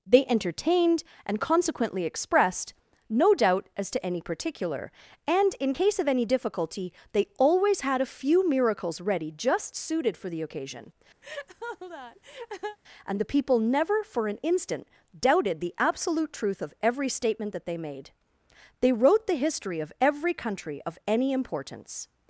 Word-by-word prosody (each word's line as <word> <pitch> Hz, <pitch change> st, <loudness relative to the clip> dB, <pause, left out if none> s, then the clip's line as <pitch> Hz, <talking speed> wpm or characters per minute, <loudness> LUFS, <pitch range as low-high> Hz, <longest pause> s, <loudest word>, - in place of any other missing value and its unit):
They 250 Hz, +7 st, +7 dB
entertained, 325 Hz, -, +2 dB, 0.2 s
and 205 Hz, +2 st, -3 dB
consequently 315 Hz, -, +1 dB
expressed, 180 Hz, +3 st, +1 dB, 0.4 s
no 320 Hz, -, +6 dB
doubt 190 Hz, -, +3 dB
as 200 Hz, -1 st, -5 dB
to 255 Hz, -, -3 dB
any 175 Hz, -2 st, -3 dB
particular, 175 Hz, -, -5 dB, 0.4 s
and 385 Hz, +4 st, +4 dB
in 270 Hz, 0 st, -1 dB
case 390 Hz, +8 st, +1 dB
of 360 Hz, -, 0 dB
any 255 Hz, -4 st, +2 dB
difficulty 195 Hz, -7 st, -2 dB, 0.2 s
they 205 Hz, -2 st, +2 dB
always 370 Hz, +8 st, +5 dB
had 265 Hz, -1 st, 0 dB
a 265 Hz, -, -2 dB
few 345 Hz, +7 st, +3 dB
miracles 220 Hz, -, +1 dB
ready 175 Hz, -5 st, -2 dB
just 260 Hz, -, -1 dB
suited 325 Hz, +7 st, -2 dB
for 190 Hz, -, -9 dB
the 165 Hz, -2 st, -6 dB
occasion, 135 Hz, -5 st, -10 dB, 2.1 s
and 195 Hz, +1 st, -4 dB
the 215 Hz, -, 0 dB
people 270 Hz, 0 st, +2 dB
never 310 Hz, -, +2 dB
for 235 Hz, -, -3 dB
an 210 Hz, +2 st, -5 dB
instant 345 Hz, +4 st, -2 dB, 0.3 s
doubted 265 Hz, -, +3 dB
the 175 Hz, 0 st, -5 dB
absolute 320 Hz, -, 0 dB
truth 200 Hz, -, -3 dB
of 150 Hz, -, -7 dB
every 250 Hz, +5 st, +1 dB
statement 220 Hz, -3 st, -2 dB
that 175 Hz, -2 st, -8 dB
they 170 Hz, -1 st, -5 dB
made. 145 Hz, -3 st, -10 dB, 0.7 s
They 250 Hz, -, +5 dB
wrote 275 Hz, -, +5 dB
the 370 Hz, -, +2 dB
history 260 Hz, -, -2 dB
of 155 Hz, 0 st, -7 dB
every 295 Hz, +6 st, +3 dB
country 180 Hz, -, -7 dB
of 165 Hz, +1 st, -9 dB
any 240 Hz, +6 st, +2 dB
importance. 260 Hz, -1 st, -6 dB
250 Hz, 150 wpm, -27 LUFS, -, 2.1 s, They